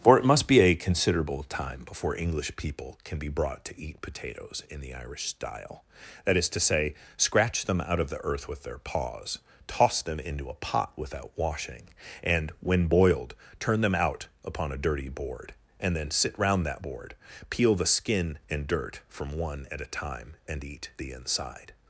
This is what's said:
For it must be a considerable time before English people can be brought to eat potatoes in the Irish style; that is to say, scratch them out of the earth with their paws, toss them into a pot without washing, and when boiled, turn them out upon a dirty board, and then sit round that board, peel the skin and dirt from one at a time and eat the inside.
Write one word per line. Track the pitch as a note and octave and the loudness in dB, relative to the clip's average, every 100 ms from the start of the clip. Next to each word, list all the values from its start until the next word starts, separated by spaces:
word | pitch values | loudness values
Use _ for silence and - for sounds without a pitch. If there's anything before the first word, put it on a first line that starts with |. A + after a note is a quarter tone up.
For | A#2 C3 | 10 8
it | |
must | B2+ C#3+ - | 8 4 8
be | C3 | 8
a | F2+ | 8
considerable | E2 - F2 - E2+ C#2+ C#2 | 6 2 2 2 2 0 -4
time | C#2 - C2+ C2 | -6 -6 -6 -8
before | - - D#2+ | -12 -6 -4
English | - E2+ D#2 C#2+ | -2 -2 -2 -4
people | - D#2 C#2 C2 - | -6 -8 -6 -12 -14
can | - D2 | -10 -6
be | D2 | -4
brought | D2 D2 - | -2 -2 -4
to | - - | -12 -12
eat | D#2+ - | -12 -10
potatoes | - C#2+ B1+ - - - - | -12 -10 -12 -12 -12 -12 -10
in | D2 | -12
the | C2 | -10
Irish | B1+ A#1+ - - | -12 -12 -8 -8
style; | - A#1+ A1+ G1+ - _ - - - | -6 -10 -10 -12 -16 _ -20 -20 -4
that | - | 2
is | F2+ - | 4 2
to | - | 0
say, | - D#2 D2+ - - - | 2 2 2 -4 -18 -2
scratch | - G#2+ A#2 - | 4 4 4 0
them | - F2+ | 0 0
out | - F2 | 2 0
of | C#2+ | 0
the | - | -2
earth | - C#2+ - | -2 -4 -4
with | C2+ | -8
their | A#1+ B1+ | -8 -10
paws, | - - A#1+ A1 - - _ - - | -4 -4 -4 -6 -10 -10 _ -20 -14
toss | - A#2+ - | 4 6 6
them | - D#2 | -2 -4
into | E2+ C#2+ C2 | -4 -6 -6
a | |
pot | - - A2+ - | -8 -2 0 0
without | - B1+ C2+ A#1 - | -6 -8 -8 -10 -2
washing, | D#2+ D2 - A#1 - - - - | -2 -2 -8 -12 -18 -20 -20 -6
and | - E2+ D#2 - | 0 0 0 -4
when | - F2+ E2+ | 2 4 6
boiled, | F2 F#2 C#2 B1+ - - - | 8 8 6 -2 -14 -20 -6
turn | - A2 | 0 2
them | G#2+ | 2
out | F2+ E2 - - _ | 2 0 -2 -14 _
upon | D#2+ - D#2 | -10 -4 -4
a | C#2 | 0
dirty | D2+ C#2+ C#2 | 0 0 -4
board, | C2 C2+ B1 - - _ _ | -8 -8 -8 -12 -18 _ _
and | F#2+ | -2
then | D#2+ D2 | 0 -2
sit | - A#2+ - | -2 -2 0
round | G2 G2 | 2 2
that | D#2 - | 0 -4
board, | D2 A#1+ - - - - - | -8 -10 -12 -18 -20 -20 -8
peel | - A#2 | 2 4
the | F#2+ D#2+ | 4 2
skin | - - G2+ E2+ C#2+ - | 0 0 0 0 -6 -6
and | D2+ C#2+ | -6 0
dirt | E2 A#1 - _ | -2 -2 -12 _
from | - C#2 D2+ | -10 -6 -4
one | E2 C#2+ C2+ | -4 -6 -10
at | C#2+ | -10
a | - | -10
time | - D2 B1 A1+ D#2 - | -8 -8 -8 -12 -18 -10
and | D2+ C#2+ | -8 -8
eat | C#2+ - - | -12 -16 -10
the | C2+ | -10
inside. | B1+ B1+ - B1+ - - - | -10 -6 -6 -6 -12 -20 -20